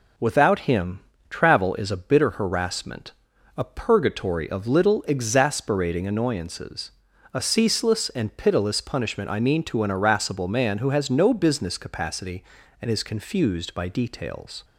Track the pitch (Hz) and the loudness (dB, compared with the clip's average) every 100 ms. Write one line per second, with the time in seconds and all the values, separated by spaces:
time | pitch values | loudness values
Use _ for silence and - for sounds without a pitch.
0 | _ _ 117 143 151 196 - 113 90 90 | _ _ 0 6 4 4 2 2 0 -8
1 | _ _ _ - 165 135 92 - 98 92 | _ _ _ 2 6 6 4 -2 -4 -6
2 | - 143 135 - 98 90 90 - - - | 2 4 4 0 -2 0 -2 -6 -8 -14
3 | - _ _ _ _ - 131 - - 220 | -16 _ _ _ _ -8 -8 -6 2 4
4 | 110 - 98 85 76 98 107 147 190 214 | 4 -2 -4 -2 -2 -4 2 2 4 2
5 | - 139 113 127 143 - - 101 87 87 | 0 -2 2 4 4 0 -2 0 0 -2
6 | 98 104 123 101 80 - - - - _ | -2 -2 -2 -4 -8 -12 -12 -10 -12 _
7 | _ _ - 131 - - 226 - 226 220 | _ _ -10 -6 0 2 2 2 2 0
8 | - 127 107 - 208 170 104 - - 135 | -2 -4 -6 0 2 2 0 -4 -4 -4
9 | 107 - 101 104 123 156 - 117 104 95 | -4 -4 -4 0 2 0 0 -2 0 2
10 | 107 104 - 95 90 117 117 98 135 143 | 2 2 0 -4 -2 0 0 0 0 -2
11 | 135 127 202 226 165 - 92 - - - | 0 2 2 4 2 0 -4 -6 -10 -6
12 | 80 - 92 90 _ - - _ 120 110 | -6 -6 -8 -10 _ -20 -20 _ -4 -4
13 | - 110 - 196 135 85 - - 90 127 | -4 -8 -4 0 0 0 -6 -6 -4 -4
14 | 117 - 67 50 50 - - | -4 -6 -10 -10 -12 -16 -16